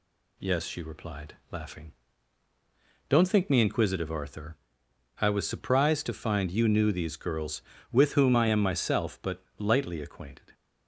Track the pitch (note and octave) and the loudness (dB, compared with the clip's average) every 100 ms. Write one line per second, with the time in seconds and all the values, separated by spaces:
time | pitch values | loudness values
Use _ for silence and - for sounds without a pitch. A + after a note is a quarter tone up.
0 | _ _ _ _ G2 F2 - - D#2+ D2+ | _ _ _ _ -2 -2 -2 -10 -10 -10
1 | E2+ C#2+ D2+ - _ E2 D#2 - D#2+ _ | -10 -12 -14 -18 _ -10 -10 -14 -18 _
2 | _ _ _ _ _ _ _ _ _ _ | _ _ _ _ _ _ _ _ _ _
3 | _ C#3+ F3+ G3+ - C3 G#2+ - G#2 F2+ | _ 4 4 2 4 4 4 2 0 0
4 | D#2 D#2+ D2 - D2+ - _ _ _ _ | -4 -4 -6 -10 -14 -16 _ _ _ _
5 | _ - G#2 G2+ - - - C3 D3 D3+ | _ -2 0 0 -4 -8 0 2 2 0
6 | - G#2+ A2+ G#2 F#2 G2 A2+ G#2+ G#2+ F2+ | -4 -6 -2 0 0 0 2 4 2 0
7 | E2 D2+ E2+ D#2+ D#2 - _ - - A#2 | -4 -6 -6 -4 -6 -8 _ -20 0 2
8 | D3 D3 C3+ A#2+ A2+ G#2+ G2 F2+ - B2+ | 4 4 4 4 4 2 2 0 -2 -2
9 | E2 - F#2+ F2 _ _ G#2 B2+ G2+ E2 | -2 -6 -6 -6 _ _ 0 2 0 -6
10 | C#2+ - C#2+ C#2 - _ _ _ | -8 -10 -14 -14 -20 _ _ _